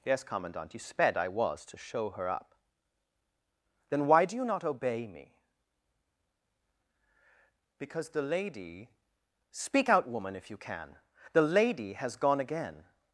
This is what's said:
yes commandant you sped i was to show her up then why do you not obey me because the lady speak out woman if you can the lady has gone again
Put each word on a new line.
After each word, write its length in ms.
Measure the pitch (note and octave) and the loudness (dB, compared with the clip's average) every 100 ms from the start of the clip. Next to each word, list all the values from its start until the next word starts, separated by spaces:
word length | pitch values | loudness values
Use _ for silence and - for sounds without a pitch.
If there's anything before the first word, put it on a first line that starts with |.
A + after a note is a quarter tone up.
yes 200 | C3 C3 | 0 -2
commandant 500 | - G2+ F2 E2+ D#2+ | -2 -6 -6 -8 -10
you 60 | - | -12
sped 380 | - - D3+ F#2 | -10 2 2 4
i 100 | F2+ | -2
was 380 | G2+ G#2 D2 | 0 -2 -2
to 120 | - - | -12 -18
show 320 | - B2 G#2+ | -8 -6 -6
her 160 | G2 F#2 | -4 -4
up 280 | F#2 - _ _ _ _ _ _ _ _ _ _ _ _ _ _ | -4 -8 _ _ _ _ _ _ _ _ _ _ _ _ _ _
then 180 | C#3+ C#3+ | -2 6
why 180 | D#3+ | 6
do 100 | F3+ | 6
you 100 | A#3 | -2
not 180 | B3 F#3+ | -4 -2
obey 440 | E3 B2+ C3 A#2 A2+ | -4 -2 -2 -2 -6
me 320 | D#2+ C2+ _ _ _ _ _ _ _ _ _ _ _ _ _ _ _ _ _ _ _ _ _ _ _ _ _ | -12 -18 _ _ _ _ _ _ _ _ _ _ _ _ _ _ _ _ _ _ _ _ _ _ _ _ _
because 320 | C#3+ E3 D3+ | -8 -6 -4
the 120 | D#3 | -4
lady 680 | C#3 F3 G3+ A#2+ E2+ F2 A2+ _ _ _ _ _ _ | 0 -2 -4 -10 -12 -14 -18 _ _ _ _ _ _
speak 380 | - - C#4 C4 | -12 0 2 6
out 200 | G3 B2 | 4 4
woman 280 | A#2 F#2+ F#2+ | -6 -6 -8
if 140 | - | -10
you 80 | G#2 | -14
can 400 | - F2+ D2 - _ _ - | -8 -8 -10 -18 _ _ 2
the 80 | E3 | 4
lady 520 | D3+ F#3 A#3 E3 G2+ | 6 4 4 0 -6
has 220 | G2 C3 - | -6 -8 0
gone 240 | C#3+ C#3 | 2 2
again 440 | B2+ D#3+ A#2+ D2+ E2 _ _ | 0 -6 -6 -10 -20 _ _